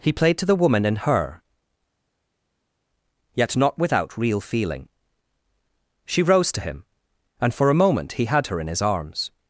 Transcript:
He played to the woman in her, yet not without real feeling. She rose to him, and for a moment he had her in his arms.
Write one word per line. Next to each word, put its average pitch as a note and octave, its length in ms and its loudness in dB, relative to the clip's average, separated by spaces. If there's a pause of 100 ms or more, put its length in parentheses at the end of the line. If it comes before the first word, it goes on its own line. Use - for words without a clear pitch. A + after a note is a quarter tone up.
He D3+ 100 0
played E3 280 2
to F3+ 80 -2
the G3+ 80 4
woman C#3+ 280 2
in G#2+ 140 2
her, F#2 460 -2 (1900)
yet A#2+ 220 -2
not C3+ 240 0
without B2 380 -2
real A2 240 0
feeling. E2+ 480 -4 (1160)
She - 160 -2
rose F3+ 300 2
to - 100 -6
him, D2+ 240 -8 (560)
and A#2+ 140 0
for C#3 160 2
a D#3 100 4
moment C3+ 340 2
he A#2+ 120 -2
had C#3+ 220 0
her F2 120 -4
in D#2+ 60 -6
his E2 160 -4
arms. F2+ 480 -4 (200)